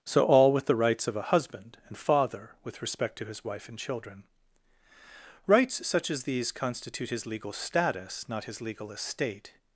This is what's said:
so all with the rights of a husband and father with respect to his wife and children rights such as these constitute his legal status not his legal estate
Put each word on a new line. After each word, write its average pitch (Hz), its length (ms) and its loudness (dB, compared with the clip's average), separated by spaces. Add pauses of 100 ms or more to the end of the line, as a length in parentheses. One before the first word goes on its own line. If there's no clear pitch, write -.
so 143 200 4
all 135 260 10
with 139 140 0
the 135 100 4
rights 113 320 2
of 110 80 -4
a 104 60 -4
husband 117 560 -2 (100)
and 113 100 -14
father 123 540 0 (120)
with - 180 -10
respect - 380 -4
to 113 60 -6
his 107 180 -12
wife 104 260 -8
and 117 80 -14
children 107 460 -10 (1200)
rights 240 400 4
such - 240 0
as 135 120 -4
these 127 280 -2
constitute 123 580 -6
his 117 160 -6
legal 107 280 -8
status 127 760 -4
not 110 160 -6
his 107 160 -12
legal 107 300 -8
estate 104 600 -8 (220)